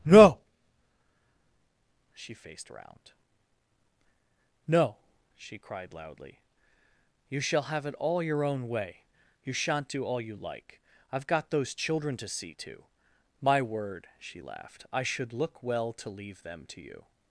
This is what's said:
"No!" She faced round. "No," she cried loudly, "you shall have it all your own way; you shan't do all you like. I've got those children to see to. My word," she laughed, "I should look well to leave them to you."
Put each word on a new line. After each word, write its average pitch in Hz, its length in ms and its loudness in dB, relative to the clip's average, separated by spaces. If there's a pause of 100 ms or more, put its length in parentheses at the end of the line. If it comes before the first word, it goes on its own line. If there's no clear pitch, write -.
"No!" 185 380 12 (1700)
She - 200 -16
faced - 360 -18
round. 50 420 -20 (1600)
"No," 156 300 4 (380)
she - 240 -16
cried 92 340 -12
loudly, 80 460 -16 (920)
"you 135 100 -4
shall 143 240 0
have 151 220 -6
it 143 100 -8
all 170 280 -2
your 151 200 0
own 139 240 -2
way; 107 360 -6 (400)
you 131 100 -6
shan't 147 340 -2
do 135 160 -6
all 120 160 -4
you 110 160 -10
like. 85 480 -14 (300)
I've 135 160 -6
got 160 220 0
those 139 240 -2
children 151 440 -4
to 107 100 -10
see 87 280 -10
to. - 300 -16 (560)
My 139 200 4
word," 107 460 -6 (120)
she - 220 -16
laughed, 53 520 -16
"I 131 120 -2
should 123 300 -6
look 123 300 -6
well 117 300 -2
to - 160 -12
leave 101 340 -14
them 85 260 -14
to - 120 -18
you." 50 240 -18 (260)